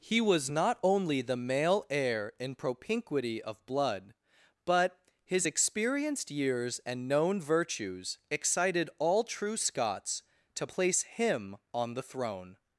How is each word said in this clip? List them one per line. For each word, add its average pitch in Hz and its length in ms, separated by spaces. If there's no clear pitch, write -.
He 226 160
was 175 300
not 170 320
only 185 400
the 123 140
male 143 540
heir 120 500
in 135 160
propinquity 127 880
of 107 220
blood, 120 480
but 180 480
his 185 200
experienced 269 880
years 127 560
and 127 220
known 165 340
virtues 120 800
excited 175 680
all 185 240
true 220 340
Scots - 640
to 139 140
place 185 380
him 117 540
on 120 220
the 127 80
throne. 98 540